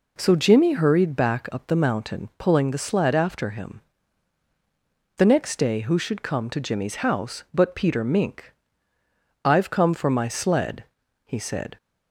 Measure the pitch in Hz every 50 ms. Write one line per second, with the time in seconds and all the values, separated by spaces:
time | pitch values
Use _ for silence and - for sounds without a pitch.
0 | _ _ _ - - - 185 156 - - 214 269 330 349 302 208 160 147 151 175
1 | 190 165 139 127 127 117 117 123 - - - 135 _ - 165 170 160 131 113 107
2 | 107 - 98 - 98 - _ _ - 180 170 147 139 135 131 143 - - - 196
3 | 165 131 139 156 165 180 - - - 104 101 107 92 - - - _ _ _ _
4 | _ _ _ _ _ _ _ _ _ _ _ _ _ _ _ _ _ _ _ _
5 | _ _ _ - 190 208 262 302 - - - - 143 120 110 110 110 113 170 170
6 | - - 113 104 - - 151 127 113 120 - 151 131 - 117 101 98 104 - -
7 | - 262 180 101 98 123 - - - _ - 165 180 180 - - - 175 - 120
8 | 110 117 156 202 165 - - - - - _ _ _ _ _ _ _ _ _ _
9 | _ _ _ _ _ _ _ _ _ 139 143 175 190 - - - 175 170 165 -
10 | - 143 131 123 117 117 - - - 190 175 139 - 113 110 - - _ _ _
11 | _ _ _ _ _ _ - 113 - - - 95 - - - _ _ _ _ _
12 | _ _